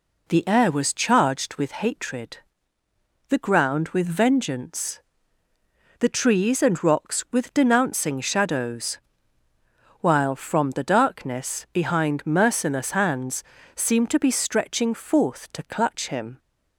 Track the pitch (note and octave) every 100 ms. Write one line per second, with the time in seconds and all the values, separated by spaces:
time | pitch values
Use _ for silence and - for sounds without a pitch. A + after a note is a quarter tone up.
0 | _ _ _ E3+ F#3 A3+ A3 C#3+ C#3 -
1 | - A#3+ C#3 C3+ - - C#3 - A3 -
2 | - B2+ A2+ - _ _ _ _ _ _
3 | _ _ _ C#4 - F#3+ C3+ C#3+ E3 F#3
4 | F3 E3+ A#3+ C4+ G3 B2+ D3 - - -
5 | _ _ _ _ _ _ _ _ _ _
6 | A#3+ - B3+ G3 G3+ B3+ C4+ E3+ E3 D3+
7 | - - - B3 B3 - B3 A#3 C#3 -
8 | D#3+ C3+ - G3 G3+ C#3 A#2+ A#2 - -
9 | _ _ _ _ _ _ _ _ _ _
10 | F#3 D3+ C#3 C3+ - E3 C#3 B2+ C3+ G#3
11 | C4 - C3+ B2+ - - - F3+ C#3 E3
12 | D#3 D3 - D#3+ A3+ - D#3+ C#3 - F#3+
13 | G3 C3 B2+ - - - - - - A#3
14 | A#3 D4+ C4+ - - G#3+ - - A#3 A3+
15 | - D#4 D#3+ - - - - - A3+ -
16 | - C3+ A2+ B2+ _ _ _